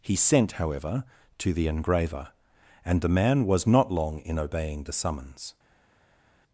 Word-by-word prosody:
He 100 - -2
sent, 115 - +5
however, 80 - -4 0.3
to 95 - -1
the 85 -1 -1
engraver, 80 +2 -2 0.5
and 90 0 0
the 85 - 0
man 120 +10 +3
was 95 -2 +1
not 125 0 +6
long 80 -3 -3
in 80 0 -5
obeying 75 -1 -5
the - - -10
summons. 65 -2 -5
85 Hz, 145 wpm, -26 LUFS, 75-95 Hz, 0.5 s, not